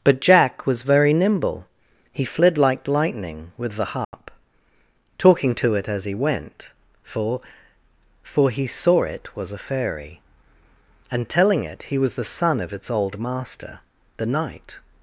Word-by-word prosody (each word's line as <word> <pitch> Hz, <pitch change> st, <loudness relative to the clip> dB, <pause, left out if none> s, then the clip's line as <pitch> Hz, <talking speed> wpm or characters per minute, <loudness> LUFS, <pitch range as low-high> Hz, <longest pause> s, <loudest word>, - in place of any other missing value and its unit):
But 140 Hz, -2 st, +5 dB
Jack 180 Hz, -4 st, +6 dB
was 130 Hz, -4 st, 0 dB
very 145 Hz, +2 st, +5 dB
nimble. 190 Hz, +3 st, 0 dB, 0.4 s
He 135 Hz, -, -3 dB
fled 170 Hz, +6 st, +3 dB
like 135 Hz, -2 st, +2 dB
lightning 100 Hz, -, -3 dB
with 120 Hz, -3 st, -6 dB
the 105 Hz, -3 st, -4 dB
harp, -, -, -9 dB, 0.9 s
talking 150 Hz, -9 st, +5 dB
to 115 Hz, -3 st, +1 dB
it 100 Hz, +1 st, -3 dB
as 100 Hz, -2 st, -3 dB
he 100 Hz, -1 st, -5 dB
went 140 Hz, +3 st, -4 dB, 0.3 s
(for 115 Hz, +3 st, -4 dB, 0.8 s
for 140 Hz, -2 st, +2 dB
he 130 Hz, +2 st, -3 dB
saw 175 Hz, +5 st, +3 dB
it -, -, -8 dB
was -, -, -7 dB
a 100 Hz, -, -9 dB
fairy), 85 Hz, -, -6 dB, 0.9 s
and 120 Hz, -2 st, -3 dB
telling 185 Hz, 0 st, +3 dB
it -, -, -12 dB
he 140 Hz, -, -1 dB
was 130 Hz, -2 st, 0 dB
the 120 Hz, -5 st, 0 dB
son 165 Hz, -8 st, +2 dB
of -, -, -7 dB
its 100 Hz, +5 st, -8 dB
old 100 Hz, -2 st, -2 dB
master, 125 Hz, +2 st, -6 dB, 0.4 s
the -, -, -3 dB
knight. -, -, -5 dB
130 Hz, 155 wpm, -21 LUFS, 105-145 Hz, 0.9 s, Jack